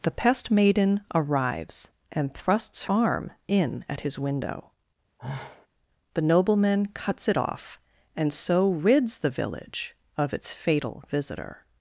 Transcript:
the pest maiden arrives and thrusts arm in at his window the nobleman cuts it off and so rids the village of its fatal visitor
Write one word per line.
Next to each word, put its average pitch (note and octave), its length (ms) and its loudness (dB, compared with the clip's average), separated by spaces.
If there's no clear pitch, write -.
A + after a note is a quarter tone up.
the E3 80 2
pest - 380 0
maiden G3+ 520 4
arrives C3+ 760 -2
and C#3 220 -2
thrusts - 540 -2
arm G3 440 0
in F#3 400 0
at - 140 -8
his C#3 140 -4
window C#3 540 -4
the D#3+ 100 0
nobleman G3+ 680 4
cuts - 420 -4
it F#3+ 80 2
off - 420 -6
and D3+ 160 0
so F#3 340 2
rids A3 520 2
the C#3 100 0
village - 680 -8
of D3 160 -2
its - 180 -6
fatal - 560 -2
visitor - 560 -6